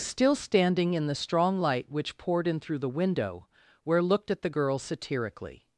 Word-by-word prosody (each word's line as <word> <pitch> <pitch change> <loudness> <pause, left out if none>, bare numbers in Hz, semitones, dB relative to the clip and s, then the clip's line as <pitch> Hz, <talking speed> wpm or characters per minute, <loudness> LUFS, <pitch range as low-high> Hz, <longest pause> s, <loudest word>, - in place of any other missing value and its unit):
Still 265 +2 +3
standing 180 -8 +3
in 155 -2 -1
the 145 - -1
strong 175 +6 +1
light 145 -8 0
which 150 +1 -5
poured 175 -1 -1
in 160 -2 0
through 155 -1 -5
the 135 0 -3
window, 130 - -2 0.3
Ware 170 +2 +3
looked 200 +3 +1
at 200 - -2
the 180 - -1
girl 140 -4 0
satirically. 130 -7 -7
165 Hz, 185 wpm, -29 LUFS, 145-180 Hz, 0.3 s, Still